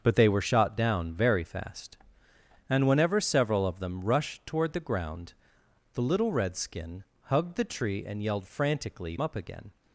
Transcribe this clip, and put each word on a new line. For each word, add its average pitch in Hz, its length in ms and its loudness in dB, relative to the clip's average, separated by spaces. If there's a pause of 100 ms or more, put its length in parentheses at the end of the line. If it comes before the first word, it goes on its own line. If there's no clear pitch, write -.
But 113 120 4
they 113 140 8
were 98 120 2
shot 110 340 2
down 95 380 0
very 101 300 2
fast; - 520 -12 (720)
and 135 200 2
whenever 165 340 4
several 107 460 2
of 92 120 -4
them 92 240 -6
rushed 127 440 -2
toward 156 260 -2
the 175 60 -4
ground, 85 540 -6 (600)
the - 80 -4
little 196 300 0
redskin 92 720 -4 (220)
hugged 170 300 0
the 240 100 0
tree 101 400 -4
and 104 180 -6
yelled 104 240 -2
frantically 120 720 -4
up 156 140 -4
again. 90 360 -10 (240)